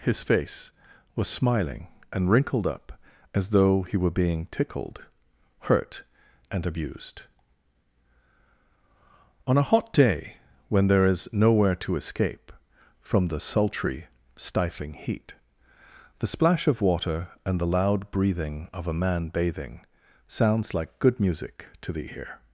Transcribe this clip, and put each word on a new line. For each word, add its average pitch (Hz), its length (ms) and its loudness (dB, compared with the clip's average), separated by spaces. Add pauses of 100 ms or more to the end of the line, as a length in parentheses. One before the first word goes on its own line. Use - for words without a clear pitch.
His - 220 -2
face - 480 -2 (440)
was 101 120 -2
smiling 101 600 -2 (240)
and 92 200 0
wrinkled 120 340 2
up - 340 -8 (360)
as 98 140 0
though 95 340 4
he 95 140 -4
were 90 140 2
being 85 360 -2
tickled, - 580 -6 (540)
hurt - 440 -2 (460)
and 90 160 -4
abused. 82 580 -8 (2250)
On 131 120 4
a 143 40 4
hot 226 320 0
day 110 440 2 (320)
when 98 180 4
there 95 180 6
is 92 260 0
nowhere 107 440 4
to 90 200 -4
escape - 560 -4 (480)
from - 280 0
the 76 120 -4
sultry, 78 680 -2 (320)
stifling 82 560 -4
heat, - 400 -10 (880)
the - 60 -2
splash - 400 2
of 139 140 2
water 85 480 0 (160)
and 92 160 -2
the 87 60 -2
loud 95 440 0
breathing 85 640 -2
of 87 160 -8
a 80 60 -2
man 87 340 -2
bathing 78 580 -4 (400)
sounds 110 480 0
like 82 260 -6
good 131 200 4
music 90 460 -2 (160)
to - 100 -8
the 78 240 -8
ear. - 240 -14 (140)